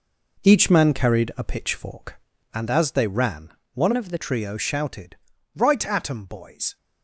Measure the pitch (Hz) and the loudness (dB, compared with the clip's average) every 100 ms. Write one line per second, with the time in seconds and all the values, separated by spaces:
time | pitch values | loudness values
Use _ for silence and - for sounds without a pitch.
0 | _ _ _ _ 196 202 - 170 156 143 | _ _ _ _ 6 6 6 6 6 4
1 | 123 117 113 - - 110 - - - - | 2 2 0 -4 -4 -4 -6 -8 -10 -12
2 | - - _ _ _ 113 113 135 156 139 | -16 -20 _ _ _ -6 0 0 0 0
3 | 110 98 123 78 80 _ _ - 175 247 | -2 0 -2 -4 -16 _ _ -2 0 0
4 | 196 170 - 123 101 110 - 143 151 - | -4 -8 -4 -4 -4 -6 -4 -4 -4 -8
5 | 87 - _ _ _ 147 247 262 - 196 | -16 -20 _ _ _ 0 0 2 -2 -4
6 | - 120 95 104 87 - - - _ _ | -4 -8 -8 -14 -14 -10 -10 -10 _ _